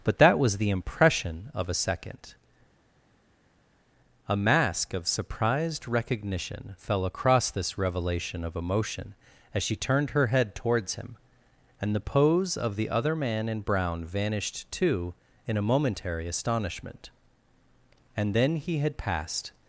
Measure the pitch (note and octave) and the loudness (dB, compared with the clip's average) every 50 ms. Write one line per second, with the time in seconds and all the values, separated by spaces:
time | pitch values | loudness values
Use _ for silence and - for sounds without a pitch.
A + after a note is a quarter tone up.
0 | _ - G#2+ - D3 F3 G3 D3+ C#3 A2+ G2 G2 G#2+ G2+ G2 F#2 - - - - | _ -2 6 8 8 8 8 6 2 2 2 2 0 2 2 0 -2 -6 2 6
1 | D#3 E3 - - - F2 D#2+ E2 G2 C3+ - G#2 F2+ F2+ F2+ - - - F2+ - | 6 6 6 2 -4 -6 -8 -8 -10 -8 -4 -4 -2 -2 -2 -2 0 -2 -2 -4
2 | - G2 - - - - - _ _ _ _ _ - _ _ _ _ _ _ _ | -6 -12 -14 -14 -16 -20 -20 _ _ _ _ _ -20 _ _ _ _ _ _ _
3 | _ _ _ _ _ _ _ _ _ _ _ _ _ _ _ _ _ _ _ _ | _ _ _ _ _ _ _ _ _ _ _ _ _ _ _ _ _ _ _ _
4 | _ _ _ _ _ - G2+ G2+ G2+ G#2+ C3+ E3 D3+ G2 E2 - - - - F#2 | _ _ _ _ _ -2 0 2 4 4 4 4 2 0 0 -4 -6 -4 -6 -4
5 | E2+ - - - G2 _ - - A2+ A2+ B2 D3 E3 E3 D#3 - - B2 A#2 A#2 | -4 -2 -4 -4 -4 _ -4 0 0 0 2 0 -2 -4 -6 -6 -4 -2 -2 -2
6 | - - B2+ G#2 G#2 G2+ F#2+ F#2 - - F#2+ F#2+ - G2+ F#2+ - - - G#2+ G2 | 0 0 -4 -4 -2 -4 -4 -4 -4 -6 -10 -10 -10 -14 -14 -14 -2 -2 0 0
7 | F#2 F#2 - - - B2+ C3 B2 - - - G2+ F2+ - - - F#2+ F#2 F2 F2+ | 0 -2 -4 0 4 4 4 6 4 0 -4 -4 -6 -4 -2 0 -2 0 0 0
8 | F2 F2 F2 F2 - - - F2 E2 E2 E2 E2+ E2+ F2 F#2+ A2 A2+ - - - | 0 0 -2 -2 -4 -6 -6 -6 -6 -4 -4 -4 -2 0 0 0 0 -2 -6 -10
9 | F#2 G2 G2+ _ _ - - - _ _ - G#2 - - G#2+ - - - C3 C#3 | -10 -12 -14 _ _ -20 -20 -20 _ _ -4 -2 -2 -2 -2 -4 0 2 2 2
10 | D3 C3 - D3 C3+ G#2+ B2 C3 B2 G2+ - - - A#2 A#2+ A#2 G2 - - - | 2 2 2 2 2 4 4 2 2 0 -4 -4 0 2 2 2 0 -2 -8 -8
11 | - - A2+ - _ _ _ _ _ _ _ _ _ _ _ _ G2+ G#2 G#2 G#2+ | -10 -12 -14 -18 _ _ _ _ _ _ _ _ _ _ _ _ -2 0 0 0
12 | - - - C#3 C#3+ D3+ E3 F3+ F#3+ F3+ - - - A2+ G2+ G#2 A2 - - A2+ | -2 0 2 4 6 6 4 2 0 -2 -4 -2 -4 -2 -2 -2 -2 0 0 0
13 | A#2+ D3+ D#3+ D#3+ C#3+ A#2+ A2 A2 A2 A2+ A2 A2 G2 - G2+ F#2+ F2+ F2 E2+ E2 | 0 0 -2 0 -2 -2 -2 -2 -2 -2 -4 -4 0 0 2 2 2 0 -2 -4
14 | E2+ E2+ F#2+ G2+ G2+ G#2+ G#2+ G#2 - - - - - _ - - F#3 F3 B2 F2+ | -6 -4 -2 -2 0 0 -2 -2 -4 -6 -8 -10 -12 _ -4 0 2 2 2 0
15 | F2 F2 - _ _ _ _ _ _ - A2 G#2 G2+ G#2+ B2 C#3+ D3+ B2+ G2 - | -2 -4 -8 _ _ _ _ _ _ -2 -2 0 2 2 2 2 2 0 -2 -2
16 | - F#2 E2+ E2 E2 E2+ E2 - - A#2+ A#2 A#2 G#2 F2 - - - F#2 - - | -4 -4 -4 -4 -4 -4 -6 -4 -2 -2 -2 -2 -2 -4 -6 -8 -12 -14 -14 -16
17 | - - _ _ _ _ _ _ _ _ _ _ _ _ _ _ _ _ _ _ | -20 -20 _ _ _ _ _ _ _ _ _ _ _ _ _ _ _ _ _ _
18 | _ _ _ A2 G#2 G#2 G2 A2+ B2+ D3 E3 D#3 - - E3 D3 C#3+ D#3 D3 - | _ _ _ -2 -2 0 2 2 2 2 0 -2 -2 -2 -2 0 0 -2 -4 -4
19 | - - F2 D#2 D#2 - - - - - _ _ _ | -4 -2 -2 -2 -4 -6 -8 -8 -8 -10 _ _ _